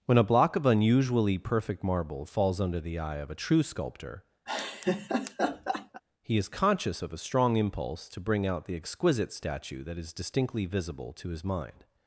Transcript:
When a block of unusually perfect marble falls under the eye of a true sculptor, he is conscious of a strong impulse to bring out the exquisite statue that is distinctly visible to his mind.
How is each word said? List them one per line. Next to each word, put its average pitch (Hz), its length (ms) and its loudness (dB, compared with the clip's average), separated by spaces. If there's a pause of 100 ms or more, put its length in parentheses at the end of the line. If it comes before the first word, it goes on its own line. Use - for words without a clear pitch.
When 123 120 6
a 117 60 8
block 117 320 6
of 160 100 0
unusually 113 720 6
perfect 104 460 -2
marble 78 420 -2
falls 95 340 2
under 87 220 0
the 82 160 -6
eye 78 200 -4
of 73 120 -8
a 80 60 -8
true 160 260 2
sculptor, - 640 -8 (2000)
he 113 160 0
is 98 100 0
conscious 190 540 0
of 80 100 -8
a 82 60 -10
strong 123 400 2
impulse 82 520 -2
to 95 120 -12
bring 104 240 0
out 90 200 -2
the 90 100 -6
exquisite 117 580 -2
statue 69 500 -8
that 85 140 -8
is 80 160 -10
distinctly 117 520 -2
visible 82 480 -6
to - 160 -10
his 82 140 -6
mind. 85 400 -6 (220)